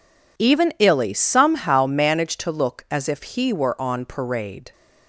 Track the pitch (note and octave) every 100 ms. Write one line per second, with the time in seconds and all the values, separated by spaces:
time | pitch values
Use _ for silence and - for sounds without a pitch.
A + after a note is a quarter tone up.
0 | _ _ _ _ A3+ C#4+ E4+ - G#3 C#3+
1 | A2 G2+ - B3+ D4+ D#4+ F3 C3+ C3+ C#3+
2 | D3+ D#3+ E3 - - D#3 B2+ - _ D3
3 | C3+ C#3+ - - B3+ F#3 C3 - C3 B2
4 | B2 - B2 B2 G2+ F#2+ C3 _ _ _